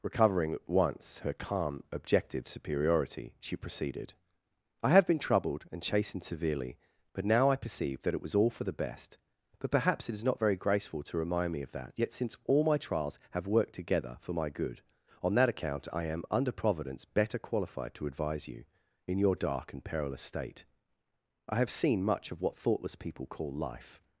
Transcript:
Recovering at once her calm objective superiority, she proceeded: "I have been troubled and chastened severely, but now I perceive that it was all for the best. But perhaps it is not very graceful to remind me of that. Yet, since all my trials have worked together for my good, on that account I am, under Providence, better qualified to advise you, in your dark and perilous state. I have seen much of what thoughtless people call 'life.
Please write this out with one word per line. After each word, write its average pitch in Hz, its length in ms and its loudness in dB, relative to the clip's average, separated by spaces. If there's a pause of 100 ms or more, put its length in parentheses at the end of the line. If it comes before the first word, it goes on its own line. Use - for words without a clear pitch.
Recovering 95 520 4
at - 120 -10
once - 520 2
her - 140 -2
calm 78 580 -2
objective 76 560 0
superiority, 73 920 0
she - 160 -6
proceeded: - 600 -6 (640)
"I 123 80 2
have 180 160 8
been 160 140 2
troubled 82 520 2
and 85 120 -8
chastened 104 400 0
severely, 76 560 -2 (340)
but 95 100 -4
now 117 280 4
I 135 120 -2
perceive 71 380 -4
that 85 140 0
it - 60 -2
was - 120 -6
all 104 160 6
for - 140 -6
the 101 100 -2
best. - 460 -8 (400)
But 135 100 -4
perhaps 143 400 0
it 117 40 -4
is 107 100 -6
not 123 160 0
very 104 160 4
graceful 98 480 -2
to - 160 -4
remind 87 340 0
me 73 80 -4
of 67 120 -8
that. 65 220 -8
Yet, 113 180 -2
since - 220 -4 (100)
all 143 180 4
my 151 160 2
trials 78 400 -2 (120)
have 90 140 -2
worked 104 280 2
together 80 480 -2
for 90 120 -6
my 80 160 0
good, 71 320 -4 (400)
on 95 140 2
that 123 140 6
account 71 440 -4
I 82 120 -2
am, 80 260 -2
under 127 200 2
Providence, 76 540 -2
better 107 320 0
qualified 82 560 -4
to 76 140 -4
advise 76 400 -2
you, 58 160 -10 (420)
in 92 140 0
your 98 160 6
dark 71 360 -2
and 69 120 -10
perilous 71 400 -4
state. - 420 -8 (840)
I 110 120 -2
have 123 100 2
seen 113 340 2
much 104 280 0
of 85 100 -6
what 90 160 0
thoughtless - 380 0
people 67 320 -8
call 73 260 -6
'life. 69 480 -8 (180)